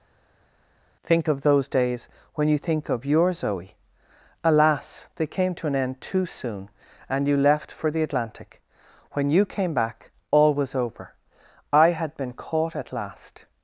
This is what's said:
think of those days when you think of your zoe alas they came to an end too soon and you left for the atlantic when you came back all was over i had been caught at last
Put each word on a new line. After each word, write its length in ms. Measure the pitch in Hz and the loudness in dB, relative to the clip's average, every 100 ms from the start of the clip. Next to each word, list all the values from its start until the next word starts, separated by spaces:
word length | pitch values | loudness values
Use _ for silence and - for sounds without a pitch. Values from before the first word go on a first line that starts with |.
| _ _ _ _ _ _ _ _ _ _ | _ _ _ _ _ _ _ _ _ _
think 260 | - 165 160 | 0 0 2
of 140 | 139 | 0
those 280 | 147 143 131 | 4 2 2
days 400 | 135 123 123 - - _ | 0 0 -2 -8 -18 _
when 140 | - 151 | -2 0
you 80 | |
think 340 | 151 - 156 147 | 0 0 -2 -2
of 160 | 123 | -4
your 280 | 135 156 180 | 2 2 2
zoe 420 | 170 120 95 92 _ _ _ _ _ _ _ | 0 -2 -4 -8 _ _ _ _ _ _ _
alas 680 | 165 151 156 143 - - - - | 2 4 4 2 -4 -8 -12 -6
they 100 | 156 | -4
came 280 | - 185 | -2 -2
to 120 | 175 156 | -2 -2
an 80 | |
end 260 | 139 127 131 | -2 -2 -4
too 240 | - 185 | -4 -2
soon 440 | 185 - 120 101 98 _ - - - | -2 -6 -8 -8 -12 _ -20 -20 -6
and 180 | 139 143 | -2 2
you 100 | 143 | 4
left 340 | 143 147 - | 4 2 -2
for 200 | - 160 | -6 -4
the 120 | 160 | -2
atlantic 580 | 156 135 113 - - - _ _ _ - _ | -2 -2 -4 -10 -18 -20 _ _ _ -20 _
when 160 | - 143 | -2 2
you 160 | 160 | 2
came 280 | 202 - 180 | 2 -2 -2
back 380 | 135 113 - - _ _ | 0 -2 -6 -20 _ _
all 240 | 151 151 | 4 4
was 200 | 143 135 | 2 -2
over 400 | 135 120 - 95 _ _ _ _ _ _ | -2 -4 -6 -18 _ _ _ _ _ _
i 180 | 151 165 | 4 4
had 240 | 165 156 | 2 -6
been 180 | - 127 | -6 -8
caught 440 | 120 - 160 160 160 | -8 -4 -2 -2 -6
at 160 | - | -6
last 520 | 127 101 - - - - _ | -6 -6 -10 -16 -16 -20 _